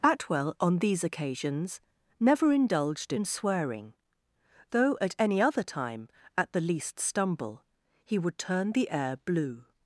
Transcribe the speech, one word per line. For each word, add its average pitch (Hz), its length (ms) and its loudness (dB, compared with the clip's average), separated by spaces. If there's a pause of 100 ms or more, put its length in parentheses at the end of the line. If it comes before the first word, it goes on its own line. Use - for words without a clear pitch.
Atwell 165 560 2
on 175 200 4
these 190 240 0
occasions 147 760 -4 (400)
never 285 320 4
indulged 160 640 0
in 208 120 0
swearing, 143 680 -4 (760)
though 262 300 4
at 190 180 -2
any 202 220 4
other 254 220 2
time, 117 460 -6 (280)
at 180 160 -2
the 180 80 2
least 165 380 -2
stumble, 165 640 -4 (400)
he 214 140 -2
would 175 200 -2
turn 190 340 -2
the 254 180 0
air 131 280 -2
blue. 139 480 -4 (200)